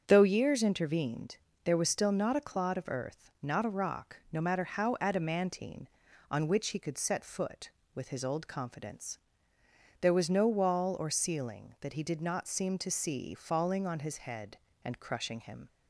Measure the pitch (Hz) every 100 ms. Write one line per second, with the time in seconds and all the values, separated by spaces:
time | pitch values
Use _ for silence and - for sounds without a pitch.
0 | - 202 202 208 277 269 214 190 156 165
1 | 131 113 - - _ _ - 170 170 -
2 | 208 196 214 277 - 190 180 185 - 127
3 | - - - _ 139 160 226 196 185 135
4 | - - - 160 165 185 175 - 220 247
5 | 196 190 160 170 180 - - - - _
6 | _ - - 143 156 208 - 202 - 131
7 | - 202 - - 170 - - _ _ 131
8 | 127 131 127 151 - - 123 - 107 120
9 | - - _ _ _ _ _ _ - _
10 | 180 175 165 185 226 208 185 180 185 180
11 | 156 - - 156 123 101 107 - 143 147
12 | 156 160 170 180 - - 190 190 190 -
13 | - 131 - 87 - 160 175 190 190 160
14 | 151 - - 113 104 - _ _ 123 120
15 | - 120 - 113 - 120 131 _